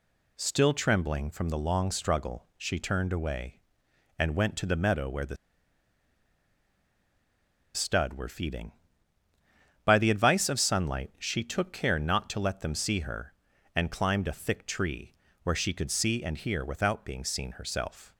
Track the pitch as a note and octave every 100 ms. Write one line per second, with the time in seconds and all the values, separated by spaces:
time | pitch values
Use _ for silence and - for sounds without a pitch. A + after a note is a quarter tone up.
0 | _ _ _ - - - C#3+ D3 - G2+
1 | D2+ D2+ D2 - F2 D2+ D#2 F2+ F#2+ -
2 | - D#2 C2 A#1+ _ _ - F2 - F#2+
3 | F#2 F2+ D#2+ C2 B1 - _ _ _ _
4 | _ - D#2+ D#2 G#2+ - F#2 E2+ G2+ E2
5 | C2+ C#2 C#2 C#2 _ _ _ _ _ _
6 | _ _ _ _ _ _ _ _ _ _
7 | _ _ _ _ _ _ _ - - F#2+
8 | C#2 C2 B1 - E2 B1 A1 _ _ _
9 | _ _ _ _ _ _ _ _ - G#2+
10 | A2 G#2 A#2 F#3+ - C3+ - G2 E2 C2+
11 | C2+ _ - - - - - - C3+ D#2+
12 | D2+ G2 - A2 G2 - D#2+ D2 - G2+
13 | C#2 A1 - _ _ _ _ F2 E2+ -
14 | F#2+ G2 F2 D2+ - G#2+ - - F2+ B1
15 | A#1+ _ _ _ - E2 - - D2+ -
16 | A2 A#2 D#2+ - B2 F2+ C2+ C#2+ G2+ A2
17 | - C2 - - C2 - - - - -
18 | -